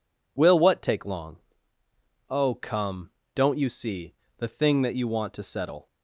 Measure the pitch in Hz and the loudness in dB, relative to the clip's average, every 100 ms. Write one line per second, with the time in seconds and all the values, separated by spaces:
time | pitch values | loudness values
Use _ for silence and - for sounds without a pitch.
0 | _ _ _ 131 165 175 156 - - 107 | _ _ _ 4 6 6 4 4 -2 -4
1 | - 92 80 80 _ _ _ _ _ _ | -4 -8 -8 -16 _ _ _ _ _ _
2 | _ _ _ 135 135 120 - 110 101 92 | _ _ _ 0 0 -2 -6 -4 -2 -6
3 | 85 _ _ - 139 139 135 - 117 92 | -12 _ _ 0 2 2 -2 -2 -6 -6
4 | 82 _ _ _ 113 _ 151 143 127 120 | -10 _ _ _ -10 _ 2 2 0 -2
5 | 120 110 107 - 101 104 87 76 _ _ | -2 -2 -4 -8 -8 -6 -8 -10 _ _